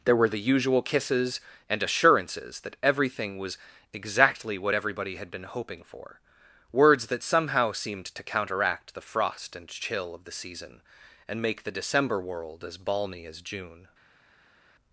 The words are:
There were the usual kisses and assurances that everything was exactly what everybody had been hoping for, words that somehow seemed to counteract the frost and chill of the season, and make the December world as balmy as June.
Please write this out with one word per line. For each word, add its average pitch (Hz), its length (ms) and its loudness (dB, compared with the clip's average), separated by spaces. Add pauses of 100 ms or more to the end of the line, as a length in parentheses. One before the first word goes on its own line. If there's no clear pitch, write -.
There 120 100 6
were 113 140 6
the 104 100 -2
usual 131 420 4
kisses 127 600 0 (280)
and 104 140 0
assurances 92 760 2
that - 200 -12
everything 131 560 2
was 95 200 -6 (360)
exactly 110 640 2
what 101 180 2
everybody 101 440 -2
had 90 140 -12
been 92 120 -10
hoping 92 400 -10
for, - 380 -18 (500)
words 135 360 6
that 120 160 -4
somehow 139 500 2
seemed 98 340 -6
to - 160 -12
counteract 98 720 -2
the 92 60 -10
frost - 560 -4
and 85 100 -14
chill 90 480 -6
of 85 100 -20
the 85 60 -14
season, 82 520 -12 (440)
and 113 160 -4
make 113 220 -2
the 107 60 -4
December 107 500 0
world 85 420 -8
as 87 140 -12
balmy 95 480 -2
as 82 160 -14
June. 87 480 -12 (1040)